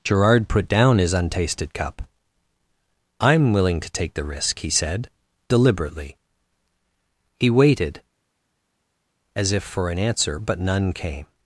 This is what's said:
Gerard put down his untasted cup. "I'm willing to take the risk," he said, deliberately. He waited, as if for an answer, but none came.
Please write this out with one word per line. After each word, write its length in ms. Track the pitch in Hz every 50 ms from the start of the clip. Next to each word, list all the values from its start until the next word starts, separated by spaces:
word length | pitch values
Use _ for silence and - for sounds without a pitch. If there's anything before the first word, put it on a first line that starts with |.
| _
Gerard 460 | - 104 98 101 107 117 120 110 -
put 180 | - 107 90
down 300 | - 98 104 123 135 123
his 160 | 101 90 85 92
untasted 640 | 90 90 85 - 92 85 82 - - 82 76 _
cup. 260 | - 78 69 - - - _ _ _ _ _ _ _ _ _ _ _ _ _ _ _ _ _ _ _ _ _ _ _
"I'm 340 | 117 127 151 165 147 123 104
willing 260 | 101 92 92 87 80
to 80 | - -
take 260 | - - 90 80 _
the 80 | - 73
risk," 360 | 73 71 71 - - - -
he 120 | - 80
said, 400 | - - 78 78 87 110 127 - _ _ _ _ _ _ _
deliberately. 720 | _ 123 117 123 131 104 87 80 73 78 82 73 69 - _ _ _ _ _ _ _ _ _ _ _ _ _ _ _ _ _ _ _ _ _ _ _ _ _
He 120 | 127 123
waited, 500 | 117 127 139 147 135 - 85 73 69 - _ _ _ _ _ _ _ _ _ _ _ _ _ _ _ _ _ _ _ _ _ _ _ _ _ _ _
as 160 | 104 101 95
if 120 | 101 98
for 260 | - - - 98 90 87
an 80 | 87
answer, 420 | 90 101 117 120 - - - 73
but 220 | 76 107 - 98 85
none 320 | 92 95 95 98 98 92
came. 360 | 90 - - 85 76 73 78 _ _ _ _